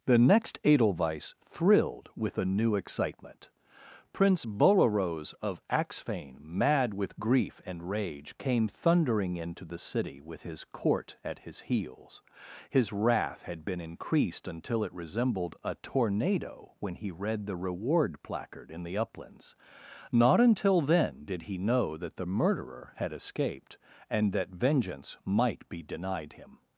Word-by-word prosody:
The 125 Hz, -2 st, +7 dB
next 170 Hz, -, +6 dB
Edelweiss 95 Hz, -, +3 dB
thrilled -, -, +3 dB
with -, -, -3 dB
a -, -, +1 dB
new 105 Hz, +4 st, +2 dB
excitement. 100 Hz, -3 st, -4 dB, 0.6 s
Prince 190 Hz, -9 st, +3 dB
Bolaroz 100 Hz, -, +3 dB
of -, -, -4 dB
Axphain, 65 Hz, -2 st, -3 dB
mad 115 Hz, -, +2 dB
with 100 Hz, -1 st, -5 dB
grief 125 Hz, +5 st, +1 dB
and 90 Hz, -1 st, -8 dB
rage, 90 Hz, -8 st, -5 dB
came 120 Hz, -5 st, +1 dB
thundering 115 Hz, -, +2 dB
into 85 Hz, +1 st, -7 dB
the 85 Hz, 0 st, -9 dB
city 70 Hz, -4 st, -5 dB
with 80 Hz, +2 st, -12 dB
his 80 Hz, -2 st, -9 dB
Court -, -, -2 dB
at -, -, -7 dB
his -, -, -13 dB
heels. 65 Hz, -, -5 dB, 0.5 s
His 120 Hz, -6 st, +2 dB
wrath 115 Hz, +4 st, +1 dB
had 80 Hz, -2 st, -9 dB
been 90 Hz, -2 st, -3 dB
increased 85 Hz, -, -2 dB
until 100 Hz, +6 st, -2 dB
it -, -, -8 dB
resembled 90 Hz, 0 st, -2 dB
a -, -, -2 dB
tornado 130 Hz, -, -1 dB
when 95 Hz, -4 st, -5 dB
he 100 Hz, 0 st, -6 dB
read 105 Hz, +4 st, -4 dB
the 100 Hz, -3 st, -4 dB
reward 95 Hz, -, 0 dB
placard -, -, -9 dB
in 85 Hz, +2 st, -9 dB
the 85 Hz, +3 st, -5 dB
uplands. 115 Hz, +1 st, -7 dB, 0.6 s
Not 120 Hz, -, +7 dB
until 205 Hz, -6 st, +6 dB
then 160 Hz, -, +2 dB
did 90 Hz, +1 st, -5 dB
he 95 Hz, +1 st, -6 dB
know 105 Hz, -4 st, +1 dB
that 85 Hz, 0 st, -8 dB
the 90 Hz, -, -5 dB
murderer 65 Hz, -8 st, -1 dB
had -, -, -4 dB
escaped -, -, -5 dB, 0.3 s
and 105 Hz, -2 st, +2 dB
that -, -, -1 dB
vengeance 95 Hz, -, -1 dB
might 110 Hz, +4 st, +1 dB
be 85 Hz, -2 st, -9 dB
denied 80 Hz, -1 st, -6 dB
him. -, -, -20 dB
100 Hz, 145 wpm, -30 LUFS, 85-120 Hz, 0.6 s, The